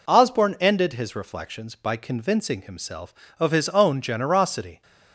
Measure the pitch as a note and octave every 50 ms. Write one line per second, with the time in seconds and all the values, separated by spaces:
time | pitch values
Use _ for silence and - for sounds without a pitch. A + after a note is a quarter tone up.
0 | _ - E3+ A3+ C4 B3 - A#3 G#3 G3+ F#3 - F3 G3 G#3 F#3 F3+ E3 B2 A#2
1 | A#2+ G#2+ - A2+ F#2+ - - E2+ D#2+ - - - A2 A2+ - _ - G#2+ A2+ A2+
2 | - - C3 A#2 A2+ F#3+ G#3+ A3 - - C3 G2 - - F#2 F2 - - F#2 D#2+
3 | F2 - _ _ - - _ _ D#3+ D#3 D#3+ D#3+ D3 F3 E3+ G3+ G#3 F3 C#3 C3+
4 | - - A#2 A2+ B2+ D3 F3+ G3 F#3+ - - B2+ G#2+ F2+ E2+ _ _ _ _ _
5 | _ _